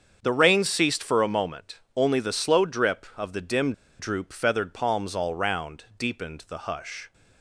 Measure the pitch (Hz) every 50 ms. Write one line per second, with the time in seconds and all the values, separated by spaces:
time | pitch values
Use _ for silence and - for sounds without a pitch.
0 | _ _ _ _ - 127 123 135 156 175 190 196 196 185 - - 170 147 - -
1 | - - 135 113 107 107 104 104 98 87 76 69 _ - - - _ _ _ 127
2 | 131 139 135 131 107 104 104 - - - 156 175 196 170 139 117 123 104 92 -
3 | - - - - 104 95 95 101 90 87 120 127 143 143 110 _ _ _ _ -
4 | - 110 104 95 92 _ - - - 117 110 110 101 87 _ - 123 117 113 104
5 | 101 92 92 98 87 85 82 82 98 101 98 85 80 76 78 78 - _ - _
6 | 120 120 117 - 92 80 80 78 - _ 87 78 - - 82 71 - - - -
7 | - - _ _ _ _ _ _